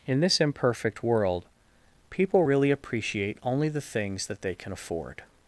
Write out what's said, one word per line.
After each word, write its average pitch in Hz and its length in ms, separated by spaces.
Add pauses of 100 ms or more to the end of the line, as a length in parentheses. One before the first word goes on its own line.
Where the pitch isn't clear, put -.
In 135 120
this 170 220
imperfect 127 640
world 104 400 (680)
people 190 320
really 139 300
appreciate 107 720
only 135 260
the 151 120
things 101 440
that - 160
they 92 140
can - 180
afford. 80 480 (260)